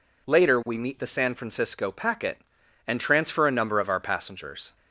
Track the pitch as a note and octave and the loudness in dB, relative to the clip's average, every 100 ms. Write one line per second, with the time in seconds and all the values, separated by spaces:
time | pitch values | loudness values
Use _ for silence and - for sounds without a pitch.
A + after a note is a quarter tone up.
0 | _ _ - D#3+ F3 B2 A#2+ A2+ B2 C3+ | _ _ 2 6 6 4 2 -4 -4 -6
1 | - - B2+ A#2+ A#2 - A#2 - G2+ - | -6 -2 -2 -2 -8 -4 -4 -2 -6 -2
2 | A3+ A3+ F#2 - _ _ _ _ - A#2+ | -4 -2 -6 -6 _ _ _ _ -6 -4
3 | - D3 D#3+ - D3 B2 A2+ G#2 G2 F#2 | 2 2 2 2 2 2 0 0 0 -2
4 | - F#2+ - F#2+ D2 C#2+ - _ _ | -2 -4 -6 -12 -14 -14 -18 _ _